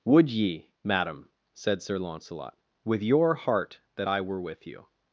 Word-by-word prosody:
Would 155 -3 +8
ye, 100 -8 -1 0.2
madam, - - -1 0.2
said 100 -4 -2
Sir 100 -2 -3
Launcelot, 85 -4 -9 0.3
with 110 -2 0
your 155 +8 +5
heart - - -1 0.2
that 100 -1 -2
I 100 0 +2
were 95 0 -5
with 90 - -10
you? - - -15
100 Hz, 165 wpm, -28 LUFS, 95-115 Hz, 0.3 s, Would